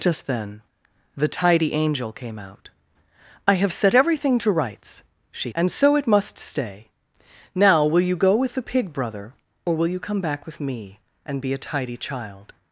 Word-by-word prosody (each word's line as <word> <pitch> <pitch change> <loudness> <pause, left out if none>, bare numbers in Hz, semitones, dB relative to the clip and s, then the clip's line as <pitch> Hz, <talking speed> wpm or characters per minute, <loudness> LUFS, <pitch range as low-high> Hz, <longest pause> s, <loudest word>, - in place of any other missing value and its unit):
Just 175 -3 +1
then 105 -5 -6 0.5
the 150 +2 +1
Tidy 165 -2 +2
Angel 150 -7 -1
came 110 -2 -10
out. 95 -1 -16 0.8
"I 200 - +7
have 195 0 +1
set 195 +3 +4
everything 275 -1 +4
to 220 -2 +2
rights," 150 - -4 0.3
she 120 - -5
"and 175 +2 +1
so 285 +1 +5
it 290 -3 -1
must 205 -2 +2
stay. 110 -6 -4 0.6
Now, 185 -6 +6
will 170 +3 +3
you 180 0 0
go 190 +3 +4
with 250 0 -1
the 260 - -2
Pig 245 - -2
Brother, 110 -4 -6 0.3
or 170 -2 0
will 165 +1 0
you 180 +1 -4
come 205 +1 -4
back 145 -4 -4
with 160 -1 -13
me, 110 -7 -7 0.2
and 140 -1 -5
be 135 0 -3
a - - -6
tidy 130 -4 -4
child?" 105 -7 -8
155 Hz, 185 wpm, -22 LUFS, 125-195 Hz, 0.8 s, I